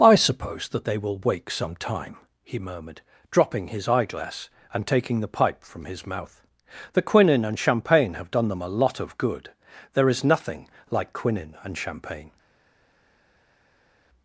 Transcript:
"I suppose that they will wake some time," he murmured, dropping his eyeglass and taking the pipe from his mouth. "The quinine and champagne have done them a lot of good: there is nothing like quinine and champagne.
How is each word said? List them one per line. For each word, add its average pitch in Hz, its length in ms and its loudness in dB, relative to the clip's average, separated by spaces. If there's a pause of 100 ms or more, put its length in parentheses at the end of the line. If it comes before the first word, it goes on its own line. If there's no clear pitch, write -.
"I 226 140 10
suppose - 540 -2
that - 140 -4
they 107 140 -2
will 101 220 -4
wake 92 320 -2
some 82 260 -6
time," - 400 -8 (260)
he - 160 -10
murmured, 87 440 -12 (280)
dropping 113 380 0
his 104 180 -8
eyeglass 113 640 -2 (240)
and 98 160 -4
taking 123 320 0
the 104 80 -4
pipe - 340 0
from - 220 -16
his 87 220 -12
mouth. - 360 -10 (520)
"The 175 80 4
quinine 160 420 6
and 107 140 -4
champagne 123 560 2
have 87 160 -12
done 117 180 0
them 92 140 -4
a 90 120 -6
lot 123 260 0
of 82 180 -8
good: 90 340 -4 (400)
there 135 160 2
is 123 160 0
nothing 139 460 0 (200)
like 101 220 -4
quinine 85 520 -4
and 95 120 -8
champagne. 78 560 -10 (1900)